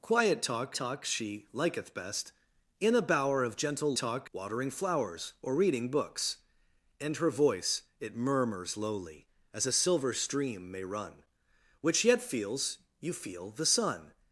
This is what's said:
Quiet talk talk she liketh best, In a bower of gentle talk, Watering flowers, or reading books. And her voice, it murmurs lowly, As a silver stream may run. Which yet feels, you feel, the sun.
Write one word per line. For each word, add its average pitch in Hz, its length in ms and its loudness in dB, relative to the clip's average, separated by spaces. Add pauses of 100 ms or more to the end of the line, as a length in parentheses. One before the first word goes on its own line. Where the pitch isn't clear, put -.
Quiet 220 400 4
talk 127 340 -2
talk 135 320 -6
she 104 480 -4
liketh 139 400 -2
best, 95 380 -6 (480)
In 220 160 4
a 233 80 4
bower 139 400 2
of 117 140 -2
gentle 147 380 0
talk, 123 380 -2
Watering 107 380 -4
flowers, 131 600 -2 (100)
or 131 140 -2
reading 139 340 2
books. - 460 -2 (640)
And 147 160 -2
her 160 140 4
voice, 117 520 2 (160)
it 113 180 -8
murmurs 117 600 0
lowly, 101 500 -6 (260)
As 110 140 -2
a 127 60 0
silver 139 400 2
stream 110 580 -4
may 95 140 -6
run. 92 400 -8 (560)
Which 165 240 2
yet 240 180 6
feels, 117 560 -4 (220)
you 165 120 -6
feel, 90 380 -10
the 131 160 -4
sun. 104 460 0 (200)